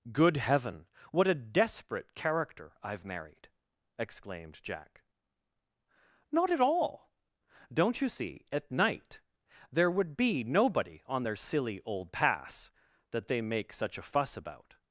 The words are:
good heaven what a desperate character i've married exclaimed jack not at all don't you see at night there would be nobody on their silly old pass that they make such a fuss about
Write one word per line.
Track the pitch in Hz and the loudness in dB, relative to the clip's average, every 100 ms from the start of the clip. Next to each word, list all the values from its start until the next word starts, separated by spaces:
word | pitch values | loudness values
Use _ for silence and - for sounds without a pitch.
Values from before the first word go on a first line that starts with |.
| 120 | -4
good | 117 165 151 | 4 6 6
heaven | 110 139 123 80 80 _ - | 2 2 2 -10 -18 _ -4
what | 160 190 | 2 2
a | |
desperate | 160 110 135 220 - - 101 - | 2 0 2 2 -2 -8 -8 -8
character | - 160 165 151 - 78 _ | -4 -2 0 -2 -8 -18 _
i've | 104 104 | -8 -8
married | 95 90 78 - - _ _ _ _ - | -6 -8 -10 -18 -20 _ _ _ _ -8
exclaimed | 113 - 101 87 80 76 | -8 -8 -12 -12 -12 -14
jack | - 82 71 - _ _ _ _ _ _ _ _ _ _ _ _ _ | -10 -10 -10 -20 _ _ _ _ _ _ _ _ _ _ _ _ _
not | 320 359 | 2 2
at | 330 | 4
all | 262 349 - - _ _ _ _ _ - - | 4 4 0 -4 _ _ _ _ _ -20 -4
don't | 120 196 233 | 2 2 2
you | 269 | -4
see | - 101 69 _ | -4 -8 -10 _
at | 143 - | -6 -2
night | 131 208 - _ - _ _ _ - - | 0 0 0 _ -20 _ _ _ -20 -4
there | 151 175 | 2 4
would | 185 175 143 | 2 -2 2
be | 247 156 | 2 2
nobody | 113 160 247 160 85 78 - | 2 4 4 2 -2 -8 -4
on | 131 | -2
their | 117 104 | -2 -4
silly | - 151 123 98 | -2 -2 -2 -6
old | - 98 90 | -4 -6 -6
pass | - 143 85 65 - - _ _ _ _ | 2 2 2 -8 -16 -18 _ _ _ _
that | 117 - | -6 -2
they | 123 | -2
make | 110 110 - | 0 -2 -4
such | - 107 - | -6 -6 -6
a | |
fuss | - 143 139 - | -2 -2 -2 -6
about | 82 73 _ _ _ | -12 -14 _ _ _